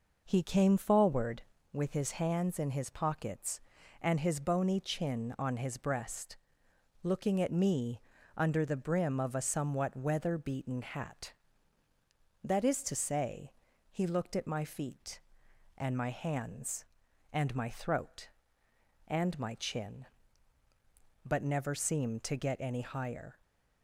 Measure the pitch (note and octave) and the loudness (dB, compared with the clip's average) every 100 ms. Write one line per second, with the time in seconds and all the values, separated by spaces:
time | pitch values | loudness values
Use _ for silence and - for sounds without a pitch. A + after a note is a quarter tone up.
0 | _ _ - F#3+ - G3 F#3+ G3 - G#3 | _ _ 2 2 4 6 6 6 6 8
1 | G3+ C3+ A#2 A#2 - _ _ C#3+ C#3+ D3+ | 8 4 0 -4 -12 _ _ -2 0 0
2 | C3+ - E3 E3+ F3+ F3 D3 C3+ B2+ - | -2 0 0 2 0 0 -2 -2 -4 -2
3 | D#3 D#3 A2 F#2+ - - - - - - | -2 -2 -6 -6 -6 -6 -10 -20 -20 -4
4 | E3+ E3 E3+ D3 D3 F3 F#3 F#3+ - - | 0 2 2 0 2 2 4 2 -2 -2
5 | D#3 A#2 A#2 - C3+ B2 C3 A#2+ C#3+ B2+ | 0 0 -4 -2 -2 0 -4 -4 -2 -2
6 | A2+ - - - _ _ _ _ _ - | -4 -10 -12 -16 _ _ _ _ _ -6
7 | F3 F#3+ G#3+ F#3+ F3+ E3 G3 D#3 A#2+ A#2+ | -2 0 2 2 2 4 4 4 0 -4
8 | - - - - D#3+ D#3 D3+ C#3+ D#3 F3 | -12 -20 -14 0 2 4 2 0 2 2
9 | D#3+ C3+ C3 C3 - D#3+ D3 C#3 C3+ C3 | 4 2 0 0 0 0 2 2 0 0
10 | C3+ D#3 E3+ E3+ C#3 C3 - B2+ A#2+ C#3+ | 0 2 0 -2 -2 -4 -2 -4 -4 -8
11 | A2+ - - - _ _ _ _ _ _ | -8 -10 -16 -18 _ _ _ _ _ _
12 | _ _ _ _ - F#3+ A#3+ C4+ - C#3 | _ _ _ _ -2 2 2 0 -4 -4
13 | - D3 B2 - C#3+ _ _ _ _ - | -2 0 -2 -6 -14 _ _ _ _ -2
14 | F3+ F3 F3 F#3 D#3 D#3 D#3 - C#3 - | 0 0 0 -4 -2 -4 -4 -6 -8 -8
15 | - - _ - - - - - C3+ B2+ | -16 -16 _ -20 -20 -20 -20 -6 -2 0
16 | B2 B2 E3+ C#3+ A#2 B2 C#3 - - _ | -2 -4 -4 -2 -4 -8 -8 -8 -10 _
17 | _ _ _ D3 C#3+ B2 A2+ - - D3+ | _ _ _ 0 0 0 -4 -4 0 0
18 | - - - _ _ _ _ _ _ _ | -2 -16 -20 _ _ _ _ _ _ _
19 | - D#3 F3+ D#3 A2+ A#2 - A#2+ G2+ A#2+ | -4 0 0 -2 -6 -4 -6 -4 -6 -12
20 | C3 _ _ _ _ _ _ _ _ - | -18 _ _ _ _ _ _ _ _ -20
21 | - _ C3 D3 C#3+ C#3+ C3+ C#3 - D#3 | -20 _ -2 -2 0 -2 -2 -4 -2 0
22 | A#2+ A2+ - C#3 C#3 B2+ C3 B2 A#2 C#3 | 0 -4 -4 -2 -2 -2 -4 -4 -4 -6
23 | B2+ - - - _ _ _ _ | -6 -8 -14 -18 _ _ _ _